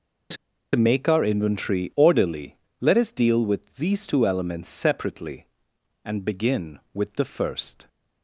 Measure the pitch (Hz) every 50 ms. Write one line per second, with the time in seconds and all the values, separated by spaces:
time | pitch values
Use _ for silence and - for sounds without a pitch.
0 | _ _ _ _ _ _ - - _ _ _ _ _ _ - 123 113 113 127 131
1 | 131 - 160 160 117 107 107 104 104 104 107 101 - - 101 92 90 - _ -
2 | 147 170 170 127 98 87 82 76 71 - _ _ _ _ _ _ 127 139 190 233
3 | 240 - - - 120 117 117 120 117 101 101 98 _ _ _ - 147 185 202 190
4 | - - - 135 117 98 95 92 87 87 85 85 90 - - - - 156 143 -
5 | - - - - 87 78 69 62 _ _ _ _ _ _ _ _ _ _ _ _
6 | _ 110 107 104 92 107 101 92 107 123 135 107 85 78 73 - _ _ _ 101
7 | 104 - _ - 139 - - - 101 76 - - - - - _ - _ _ _
8 | _ _ _ _